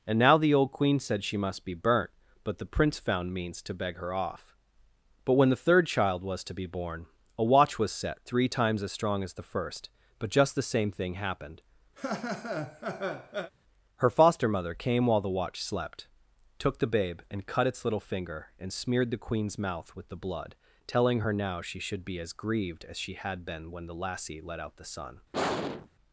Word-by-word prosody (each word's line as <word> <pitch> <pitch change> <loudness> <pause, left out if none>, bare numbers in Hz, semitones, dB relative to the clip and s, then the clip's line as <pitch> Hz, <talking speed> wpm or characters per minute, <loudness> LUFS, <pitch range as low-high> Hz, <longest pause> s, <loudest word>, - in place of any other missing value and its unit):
And 110 +1 +2
now 130 +7 +10
the 155 -2 +4
old 135 -2 +5
queen 140 0 +3
said 105 -6 -2
she 105 - -1
must 95 -2 -3
be 95 - -6
burnt, 115 +5 +3 0.3
but - - -4
the - - -8
Prince 155 -1 +2
found 90 -6 -2
means 90 -2 -6
to 105 - -7
beg 90 -2 -5
her 90 0 -5
off. 95 - -5 0.7
But 130 - +5
when 135 0 +8
the 130 - +5
third 175 +4 +6
child 95 -8 +2
was 95 -1 -5
to - - -8
be 95 - -6
born, 85 -1 -7 0.3
a 115 - +1
watch 140 +5 +7
was 110 -3 +1
set - - -6
three 125 +1 +2
times 110 -5 +1
as 100 - -4
strong 100 -3 -1
as 90 -1 -8
the - - -11
first, - - -6 0.3
but - - -5
just 140 +4 +5
the 140 - 0
same 110 -5 0
thing 90 -2 -5
happened. 90 -5 -6 2.4
Her 125 - +5
Foster 160 -4 +7
mother 90 -5 -2
came 120 +7 +1
while 110 -3 +5
the 100 - -4
watch 95 -1 -3
slept, - - -6 0.5
took - - 0
the - - +2
babe, 90 -4 0
and 100 -1 -8
cut 125 +5 +2
its 125 -1 -4
little 110 -3 +1
finger, 90 -6 -7
and 95 +1 -9
smeared 125 -1 +1
the 125 - -1
queen's 105 -1 -3
mouth 95 -6 -5
with - - -14
the - - -10
blood, - - -7 0.3
telling 120 -1 +3
her 110 0 0
now 95 -4 -2
she 95 - -8
should 95 0 -5
be 95 -1 -7
as 85 0 -7
grieved 105 -7 -3
as - - -11
she 95 - -5
had 95 -1 -7
been 80 -2 -9
when 85 -1 -11
the 85 - -11
Lassie 85 -3 -6
let 85 -1 -9
out - - -11
the - - -19
sun. - - -11
100 Hz, 200 wpm, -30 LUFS, 90-125 Hz, 2.4 s, now